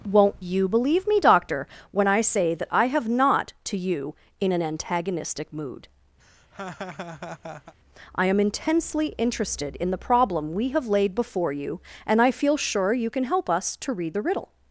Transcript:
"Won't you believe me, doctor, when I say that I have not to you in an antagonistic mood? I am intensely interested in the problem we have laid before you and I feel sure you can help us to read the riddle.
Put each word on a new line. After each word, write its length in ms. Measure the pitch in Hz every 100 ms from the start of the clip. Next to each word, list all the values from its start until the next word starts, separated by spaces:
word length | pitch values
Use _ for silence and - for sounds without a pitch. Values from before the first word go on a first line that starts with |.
"Won't 300 | 208 202 202 -
you 280 | 180 185 190
believe 380 | 220 254 339
me, 140 | 370 415
doctor, 480 | 302 180 - 143 143 - -
when 160 | 196 196
I 140 | 202
say 340 | 214 - 170
that 120 | 165 -
I 160 | 175 247
have 200 | 285 226
not 460 | 240 269 180 - _
to 120 | - 196
you 380 | 185 160 143 - _ _
in 120 | 190
an 100 | 180
antagonistic 920 | 160 156 - 175 170 170 - - 156
mood? 340 | 151 143 - - _ _ _ _ _ _ - 190 156 185 160 170 151 170 165 165 151 - _ _ - -
I 120 | - 185
am 140 | 202
intensely 680 | 208 - - 330 - 302 302 -
interested 580 | 233 - 202 - 143 -
in 140 | 180
the 80 | 185
problem 560 | - 240 247 170 151
we 160 | 170 254
have 180 | 294 240
laid 280 | 202 202 185
before 380 | 233 185 170
you 260 | 143 143 165 - - -
and 160 | 220
I 100 | 240
feel 260 | 240 285 294
sure 340 | - 208 185
you 180 | 247 226
can 140 | 262
help 240 | 254 370 -
us 280 | 175 - -
to 160 | -
read 220 | 196 165
the 80 | 202
riddle. 300 | 254 381 - _ _